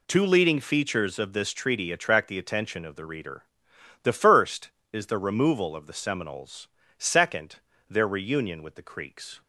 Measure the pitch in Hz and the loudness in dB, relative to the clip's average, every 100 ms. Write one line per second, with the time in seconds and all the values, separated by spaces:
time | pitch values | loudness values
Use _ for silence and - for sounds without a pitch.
0 | - 180 196 180 170 147 - 147 139 117 | 2 2 6 6 6 2 0 -2 0 0
1 | 98 - 101 104 98 - 131 117 87 85 | -2 -2 -4 -2 -4 -4 -4 -2 -4 -6
2 | - 110 - 95 85 107 92 90 80 73 | 2 2 2 -10 -4 -4 -4 -8 -12 -12
3 | 80 80 73 - _ _ _ _ - _ | -12 -12 -12 -16 _ _ _ _ -20 _
4 | 123 - 208 160 95 - - _ _ 110 | -2 4 8 8 4 -6 -14 _ _ -10
5 | 98 107 98 107 147 131 85 78 76 - | -4 -2 -2 2 0 0 -4 -8 -12 -8
6 | 107 92 78 69 69 - - _ _ _ | -6 -6 -8 -12 -14 -18 -20 _ _ _
7 | - 165 175 82 80 - _ _ _ 104 | 2 4 4 -2 -12 -20 _ _ _ 0
8 | 107 98 98 143 107 80 78 - - - | 2 0 -2 -2 -2 -6 -12 -16 -16 -14
9 | 71 - - - | -14 -14 -18 -18